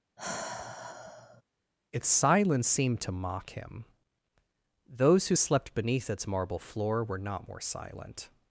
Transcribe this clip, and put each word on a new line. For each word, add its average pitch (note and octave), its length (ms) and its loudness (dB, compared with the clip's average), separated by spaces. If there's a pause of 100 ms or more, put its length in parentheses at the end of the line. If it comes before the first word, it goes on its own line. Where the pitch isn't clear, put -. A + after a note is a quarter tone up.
(1900)
Its - 140 -2
silence D#3 640 6
seemed B2+ 340 2
to - 100 -4
mock F#2 400 -6
him. - 340 -12 (1000)
Those D3 420 4
who F3+ 80 4
slept - 400 2
beneath A#2 360 0
its - 160 -4
marble F#2 320 -2
floor A2 460 -2
were F#2+ 140 -6
not G2 280 -2
more F#2 140 -12
silent. - 680 -10 (220)